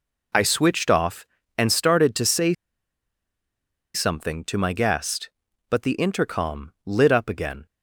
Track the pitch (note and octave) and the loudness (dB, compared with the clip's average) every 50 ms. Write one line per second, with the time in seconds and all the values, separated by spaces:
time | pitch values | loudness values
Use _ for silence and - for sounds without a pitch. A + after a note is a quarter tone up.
0 | _ _ _ _ _ _ - G#2+ G#2 - - - D3+ E3+ F3 - - - G#2 E2 | _ _ _ _ _ _ 0 2 2 2 0 2 2 2 2 0 2 4 4 4
1 | E2+ F2 - - - _ _ _ _ _ _ - A#2 A2+ - - - E3 E3+ E3+ | 4 -2 -6 -8 -20 _ _ _ _ _ _ -2 0 0 0 2 2 2 4 4
2 | D#3 C3+ G#2+ - A#2+ - - - E3+ E3+ F3 _ _ _ _ _ _ _ _ _ | 4 2 2 0 0 0 0 2 2 0 0 _ _ _ _ _ _ _ _ _
3 | _ _ _ _ _ _ _ _ _ _ _ _ _ _ _ _ _ _ - - | _ _ _ _ _ _ _ _ _ _ _ _ _ _ _ _ _ _ -10 -2
4 | - G2+ E2+ D2 - - D#2 E2 D#2 - - G2+ F#2+ F#2 F2+ F#2+ A#2 A2 E2 C#2+ | -2 -2 -2 -2 -6 -6 -6 -6 -8 -6 -2 -2 -2 -2 0 0 0 0 0 -2
5 | - - - - - - _ _ _ _ _ _ _ _ A#2+ A#2+ - C3 B2+ - | -4 -6 -8 -8 -10 -14 _ _ _ _ _ _ _ _ -2 -2 0 -2 -2 0
6 | D#3 F#3+ F#3+ - - - - F#2+ E2+ D#2+ D2+ C#2+ C#2 D2 _ _ _ F#2+ G2+ G#2+ | -2 -2 0 -2 -4 -2 -2 -4 -4 -4 -6 -10 -14 -16 _ _ _ -8 0 2
7 | C#3 D3 C3 A#2+ A2+ - F#2 - E2+ C#2+ C2+ C#2 C#2+ _ _ _ | 4 4 4 2 0 -4 -8 -6 -6 -8 -8 -12 -18 _ _ _